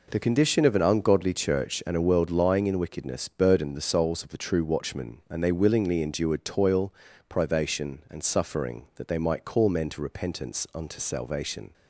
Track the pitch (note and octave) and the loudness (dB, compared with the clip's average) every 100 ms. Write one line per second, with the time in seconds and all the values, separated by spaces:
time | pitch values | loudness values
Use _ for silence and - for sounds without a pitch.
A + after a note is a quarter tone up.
0 | _ G#2+ A#2+ A#2 D3+ - D3+ G2+ E2+ G#2+ | _ -2 2 2 4 4 4 6 4 4
1 | G2+ G2 F#2 F2+ - C#2 B1+ - - E2+ | 6 4 4 -2 0 0 0 -6 -4 0
2 | F2 F2 E2+ E2+ F2+ F#2+ G2+ F#2+ F2 - | 2 2 2 2 2 2 0 -2 -4 -6
3 | C2+ B1+ - - F#2 F#2 D2 C#2+ - F2 | -10 -10 -12 2 4 4 2 -6 -2 0
4 | E2 E2 - - - F2+ D#2+ D#2+ - C#2 | 0 -2 -8 -12 -2 0 2 -2 -2 -8
5 | A#1+ A#1 _ E2 F2 F2 G#2 A2+ F#2+ E2+ | -10 -14 _ -2 0 2 4 4 0 0
6 | D#2 D#2 E2 D2+ - - F#2+ F#2+ F#2+ _ | -2 -2 -2 -2 -4 0 2 2 -2 _
7 | - - _ F#2 D#2+ D#2+ D#2 - C#2+ C#2 | -20 -20 _ -2 0 0 0 -4 -6 -10
8 | _ D#2+ - G2 F2+ D#2+ B1+ A#1 - - | _ -8 -2 -2 -2 -4 -4 -8 -16 -16
9 | B1+ E2 E2 D2+ - A#2 G#2+ E2+ D#2 - | -4 -2 0 -2 -2 2 2 2 -2 -6
10 | C#2+ - F2+ E2+ B1+ - - D#2+ D#2 - | -8 -6 -6 -6 -8 -8 -8 -8 -10 -8
11 | - C#2+ B1 D2 D2 - G1+ _ | -6 -6 -4 -6 -6 -10 -14 _